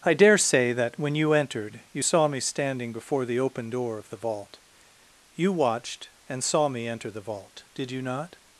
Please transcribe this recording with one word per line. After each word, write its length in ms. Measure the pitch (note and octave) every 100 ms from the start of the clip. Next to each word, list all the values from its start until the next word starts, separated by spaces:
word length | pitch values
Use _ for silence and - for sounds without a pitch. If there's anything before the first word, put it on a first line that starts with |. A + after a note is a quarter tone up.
I 120 | F3+
dare 240 | D#3 G3+ G3+
say 340 | - C#3 B2
that, 240 | A#2+ A#2+ -
when 160 | D3
you 200 | D3+ D#3
entered 480 | D3+ C#3 A#2+ G#2+ A2 -
you 80 | D3
saw 300 | - F3 D3+
me 100 | C3+
standing 540 | - - C#3 B2+ A#2+
before 320 | A2+ - C#3
the 140 | B2 A#2+
open 300 | C3 - A2+
door 300 | B2 B2 G#2+
of 140 | -
the 80 | G#2+
vault. 420 | A2+ G#2 G2+ - _ _ - _ _ _ _ -
You 180 | F3+
watched, 560 | F3+ B2+ A2+ - - - _ -
and 160 | C3
saw 240 | - E3 D3
me 180 | B2 A#2
enter 240 | A2+ A2+
the 120 | G#2
vault. 420 | G2+ G2+ F#2 - -
Did 180 | - B2+
you 100 | C3
not? 340 | C3 C3 E3+ - _